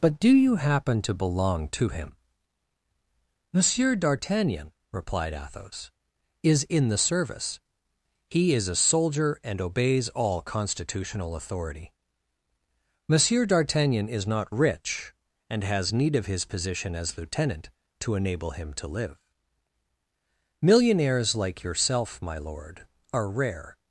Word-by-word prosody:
But 155 -2 +3
do 245 +5 +8
you 265 -3 +6
happen 140 - +1
to 105 - -1
belong 90 -3 -2
to - - -1
him?" - - -10 1.4
"Monsieur 250 +8 +4
d'Artagnan," 150 - -1 0.2
replied 80 0 -5
Athos, 75 -2 -12 0.5
"is 155 -4 +4
in 155 -7 +2
the 105 -2 0
service; 175 - 0 0.7
he 170 -2 +2
is 110 -6 0
a 90 - -4
soldier 155 - +3
and 100 -6 -6
obeys 125 +7 +1
all 90 -8 -2
constitutional 95 -2 -5
authority. 80 0 -9 1.1
Monsieur 230 +11 +5
d'Artagnan 145 - +2
is 110 -5 -4
not 110 -1 -3
rich - - -1 0.4
and 110 -2 -3
has 100 0 -1
need 140 +6 +2
of 115 - 0
his 95 -3 -3
position 90 -3 -5
as 85 -1 -4
lieutenant 85 - -4 0.3
to 110 - -2
enable 90 -4 -3
him 75 0 -11
to - - -8
live. - - -7 1.4
Millionaires 155 - +5
like 100 -2 -4
yourself, 115 +6 0
my 80 -3 -7
lord, 75 +3 -14 0.3
are 110 -4 -1
rare 105 - -5
110 Hz, 125 wpm, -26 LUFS, -, 1.4 s, do